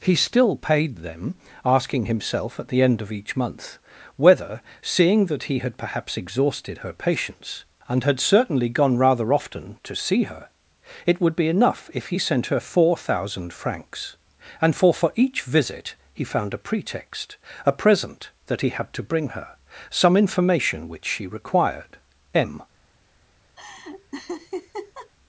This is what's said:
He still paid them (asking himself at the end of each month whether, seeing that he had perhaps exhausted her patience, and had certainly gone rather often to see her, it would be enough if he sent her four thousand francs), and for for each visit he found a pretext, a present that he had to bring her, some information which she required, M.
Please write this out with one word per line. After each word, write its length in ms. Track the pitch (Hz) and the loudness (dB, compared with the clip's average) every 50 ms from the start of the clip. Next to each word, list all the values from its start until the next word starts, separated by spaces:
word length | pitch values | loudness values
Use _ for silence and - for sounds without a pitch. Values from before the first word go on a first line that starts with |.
He 140 | - 185 180 | 2 2 2
still 400 | - - - - 240 254 214 156 | 2 0 2 4 4 4 4 2
paid 420 | 127 - - 156 151 156 151 117 | -2 0 2 2 2 2 -2 -4
them 380 | 85 80 85 82 82 90 139 180 - _ - - - - | -8 -10 -12 -10 -6 -8 -8 -8 -8 _ -20 -20 -2 2
(asking 440 | 127 131 131 127 - - 131 104 | 4 4 4 2 0 -2 -2 0
himself 520 | - 117 110 - - - 98 87 120 - - | 0 -2 -2 -2 -4 -4 -4 -4 -4 -6 -10
at 100 | - - | -8 -2
the 120 | 127 127 | 2 4
end 220 | 131 127 120 110 110 | 4 4 4 0 -2
of 80 | 98 | -8
each 260 | 107 104 104 - - | -8 -10 -8 -6 -4
month 400 | 131 127 104 - - - - - - _ _ - - - - _ | -4 -4 -4 -6 -10 -16 -18 -18 -20 _ _ -20 -20 -20 -20 _
whether, 480 | - 139 175 180 117 82 87 104 120 _ - - - | 6 8 8 8 6 2 -10 -10 -12 _ -20 -20 -14
seeing 460 | - - - - 170 170 208 220 202 | -10 -4 2 4 4 4 6 4 2
that 160 | 165 156 131 - | 2 -2 -6 -4
he 160 | - 139 127 | -4 -4 -2
had 180 | - 127 107 | -2 -4 -6
perhaps 400 | - 110 101 - 127 - - - | -6 -10 -6 -6 -8 -8 -6 -10
exhausted 640 | 113 90 - - 131 135 143 - - - - 110 - | -10 -10 -4 0 0 0 0 0 -4 -10 -12 -12 -10
her 140 | - 95 - | -10 -12 -10
patience, 720 | - - 185 170 - - - - _ - - - - - _ _ _ _ | -2 -2 0 0 0 -4 -8 -10 _ -14 -14 -14 -14 -16 _ _ _ _
and 160 | - 123 127 - | -2 -2 0 2
had 160 | 143 135 123 | 0 0 0
certainly 480 | - - 190 220 254 - 147 131 120 | 2 4 4 4 4 4 0 0 0
gone 300 | 120 120 - 147 135 127 | 0 0 2 2 2 4
rather 340 | 120 131 131 131 117 113 110 | 4 4 4 4 4 2 0
often 480 | 139 143 - - - - - 98 - _ - | 0 0 0 -6 -12 -12 -12 -12 -16 _ -12
to 120 | - 98 | -10 -8
see 280 | - - - 190 240 226 | -8 -2 0 0 0 0
her, 260 | - - - - - _ _ _ _ _ _ _ - - - - | -2 -6 -16 -18 -20 _ _ _ _ _ _ _ -20 -20 -4 0
it 160 | - 175 - | 0 0 2
would 140 | 180 165 160 | 2 0 2
be 120 | - 156 | 2 0
enough 440 | 160 165 190 240 180 - - - - - | 2 4 4 4 2 2 -2 -12 -10 -10
if 140 | 123 - | -10 -6
he 100 | - 185 | -4 -4
sent 300 | 196 - - 147 127 - | -4 -2 0 0 0 0
her 120 | - 151 120 | 0 -2 -2
four 380 | - - - 180 165 165 175 | -2 0 2 4 4 4 2
thousand 560 | - - - 117 90 90 101 - 95 87 87 | 0 -2 -2 -2 -2 -2 -6 -8 -8 -10 -10
francs), 640 | - - - 131 95 85 - _ - - - - - _ _ _ _ _ - - - - | -12 -6 -6 -6 -6 -6 -10 _ -14 -14 -14 -14 -16 _ _ _ _ _ -20 -20 -4 0
and 120 | 160 165 - | 2 2 4
for 200 | - 190 180 156 | 6 4 4 6
for 180 | - - 151 - | 4 0 0 2
each 260 | - 240 262 - - | 2 2 2 0 -8
visit 540 | - 123 127 156 123 - 73 67 - - - _ _ _ _ | -6 0 2 2 2 2 -6 -10 -12 -14 -16 _ _ _ _
he 100 | - 123 | -8 -8
found 300 | - - 123 104 104 - | -2 -2 -2 -2 -2 -6
a 100 | 101 _ | -8 _
pretext, 720 | - 220 214 143 - - 95 - _ - - - - - _ _ - - - - | -4 -4 -4 -4 -6 -10 -10 -10 _ -14 -14 -14 -14 -16 _ _ -20 -20 -2 -2
a 60 | 143 | -2
present 580 | 135 - - 208 208 - - 69 - _ - - _ _ _ | -2 2 4 4 4 4 0 -10 -12 _ -20 -20 _ _ _
that 160 | - 123 - | -6 -4 -2
he 80 | - 127 | -2 -4
had 240 | - - - - - | -2 -4 -8 -8 -8
to 80 | - | -10
bring 280 | 107 - 160 160 156 127 | -6 -4 -4 -4 -4 -4
her, 280 | - 92 - - - _ _ _ - - - - | -8 -12 -14 -14 -20 _ _ _ -20 -20 -18 -8
some 260 | - - - 175 180 | -2 2 4 6 6
information 720 | 196 214 180 - - 180 180 180 147 - - - 78 80 82 | 6 4 4 2 2 2 2 2 2 0 -4 -6 -6 -10 -12
which 160 | 82 80 - | -12 -10 -8
she 220 | - - - 104 | -8 -6 -6 -8
required, 720 | 90 101 110 _ - - 180 156 98 65 76 - _ - _ _ _ _ _ _ _ - | -8 -10 -10 _ 0 0 2 2 2 -2 -6 -14 _ -20 _ _ _ _ _ _ _ 0
M. 280 | 170 123 - 76 78 - _ _ _ _ _ _ _ _ _ _ _ _ _ _ _ _ _ _ - - - - - - 339 - - _ _ - 285 - - 349 311 - _ - 349 - _ _ 415 415 - _ 539 453 _ _ _ _ | 0 0 0 -6 -14 -16 _ _ _ _ _ _ _ _ _ _ _ _ _ _ _ _ _ _ -20 -20 -20 -20 -20 -18 -18 -18 -18 _ _ -16 -16 -10 -12 -12 -12 -10 _ -12 -12 -12 _ _ -14 -14 -12 _ -20 -20 _ _ _ _